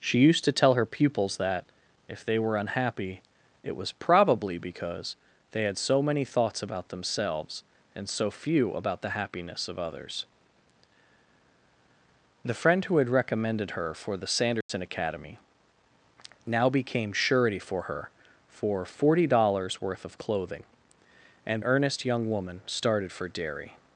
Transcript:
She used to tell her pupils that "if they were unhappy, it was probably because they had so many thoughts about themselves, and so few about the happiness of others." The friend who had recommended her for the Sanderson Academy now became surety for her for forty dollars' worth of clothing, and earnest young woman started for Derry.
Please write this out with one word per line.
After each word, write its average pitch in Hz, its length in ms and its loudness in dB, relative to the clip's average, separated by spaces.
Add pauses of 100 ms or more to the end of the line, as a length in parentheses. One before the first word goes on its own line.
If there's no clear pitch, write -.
She - 160 0
used 151 280 8
to 147 60 6
tell 135 220 6
her 120 120 4
pupils 110 520 0
that 92 280 -2 (440)
"if - 160 -10
they 110 140 2
were 110 180 0
unhappy, 104 640 -4 (420)
it - 140 -6
was 101 140 -6
probably 127 680 4
because 87 580 -8 (360)
they 110 100 -2
had 101 160 0
so 135 240 2
many 147 240 0
thoughts 113 380 0
about 101 260 -8
themselves, 90 720 -4 (340)
and 98 140 -8
so 107 220 -2
few 139 400 0
about 90 300 -4
the 98 100 -6
happiness 90 560 -6
of 90 100 -8
others." 82 480 -8 (2250)
The 120 120 -2
friend 180 280 4
who 185 140 2
had 131 120 4
recommended 113 640 0
her 82 220 -4
for 98 240 -6
the 92 100 -8
Sanderson 117 540 -2
Academy 78 560 -6 (1080)
now 117 200 2
became 123 460 -2
surety 117 460 2
for 90 240 -6
her 73 260 -8 (400)
for 101 360 -2
forty 160 420 2
dollars' 101 560 2
worth 95 200 -6
of - 140 -14
clothing, 92 460 -4 (840)
and 110 180 -2
earnest 135 420 0
young 117 240 0
woman 92 380 -4
started 104 460 0
for 92 160 -8
Derry. 80 480 -8 (200)